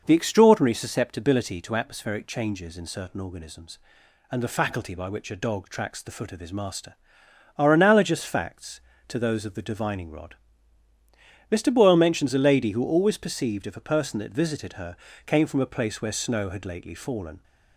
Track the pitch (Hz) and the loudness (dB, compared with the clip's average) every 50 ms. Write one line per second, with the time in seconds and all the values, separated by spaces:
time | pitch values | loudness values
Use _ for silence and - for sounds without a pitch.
0 | _ - 156 165 - - - 214 226 220 220 - 147 120 110 - - 113 - 127 | _ 4 2 2 2 2 6 8 8 8 8 8 4 0 0 -2 -6 -4 -2 -2
1 | 120 - - 120 107 143 135 123 110 - 98 87 - - 113 110 117 - - - | -2 -2 -4 -2 0 2 2 2 0 -4 -8 -10 -6 -4 -4 -4 -4 -6 -12 -10
2 | - 117 104 107 107 - - 127 113 107 104 92 87 82 85 90 85 82 - 104 | -8 -6 -6 -6 -8 -10 -8 -6 -4 -4 -6 -6 -10 -12 -12 -12 -12 -10 -10 -10
3 | 95 90 - 98 95 92 90 87 80 78 - - 82 80 - _ _ _ _ _ | -12 -10 -10 -10 -10 -10 -10 -12 -14 -14 -16 -18 -18 -20 -20 _ _ _ _ _
4 | _ _ _ _ _ _ - 123 120 120 - 180 156 127 - 123 101 - 90 85 | _ _ _ _ _ _ -6 -4 -4 -4 -2 -2 -2 -2 -2 -6 -8 -8 -8 -8
5 | 90 95 101 - - - 107 92 - 117 107 98 92 _ - - 110 - - - | -8 -8 -8 -10 -8 -10 -10 -6 -4 -4 -4 -4 -8 _ -8 -8 -8 -8 -10 -14
6 | - - - - 120 98 101 82 87 82 95 101 101 95 - - - - - _ | -16 -16 -12 -12 -12 -12 -12 -14 -12 -10 -8 -8 -8 -8 -10 -12 -14 -16 -20 _
7 | _ _ _ _ _ _ _ _ _ _ _ - 143 147 156 160 185 202 220 214 | _ _ _ _ _ _ _ _ _ _ _ 2 4 6 8 8 8 8 8 6
8 | 196 - 170 - - - - 117 85 - _ _ - - - - _ _ _ _ | 6 4 0 -2 -4 -4 -4 -4 -4 -4 _ _ -18 -18 -18 -18 _ _ _ _
9 | _ - - 123 117 117 113 107 98 107 - 110 101 - 110 101 110 104 101 95 | _ -8 -6 -2 -2 0 -2 -2 -4 -8 -10 -8 -8 -8 -6 -4 -4 -4 -4 -6
10 | 87 82 78 78 80 85 - _ _ _ _ _ _ _ _ _ _ _ _ _ | -8 -12 -14 -16 -16 -18 -20 _ _ _ _ _ _ _ _ _ _ _ _ _
11 | _ _ _ _ _ - - _ _ _ 220 214 - 294 240 247 214 190 180 170 | _ _ _ _ _ -20 -20 _ _ _ -2 0 0 2 6 8 8 8 10 8
12 | 165 170 165 - 147 127 127 135 135 143 139 135 120 107 95 117 123 123 160 175 | 6 4 4 0 -2 0 0 2 4 4 4 4 2 0 -2 -2 -2 0 2 2
13 | 196 214 196 - - 165 - - 139 117 104 101 - 104 - 110 _ - 156 156 | 2 2 0 -2 -8 -10 -6 -4 -4 -4 -4 -4 -8 -10 -14 -12 _ -2 -2 -2
14 | 139 - - 107 107 110 98 127 170 160 151 - - 95 - - 90 85 87 _ | -2 -2 -6 -8 -8 -4 -2 -2 -2 -2 -4 -8 -10 -14 -12 -12 -12 -12 -14 _
15 | - - - - _ - 156 151 156 143 - 139 131 - - - 120 110 - - | -20 -20 -20 -20 _ 0 2 2 2 2 0 -2 -2 -2 -2 -4 -4 -4 -4 -6
16 | - 107 107 - - - 120 107 101 95 95 101 95 98 87 87 - - 85 - | -6 -6 -6 -6 -4 -2 -2 -2 -2 -4 -6 -8 -8 -8 -10 -10 -12 -14 -16 -12
17 | - - 127 104 90 78 80 85 _ _ _ _ _ _ _ | -8 -8 -8 -6 -8 -10 -14 -16 _ _ _ _ _ _ _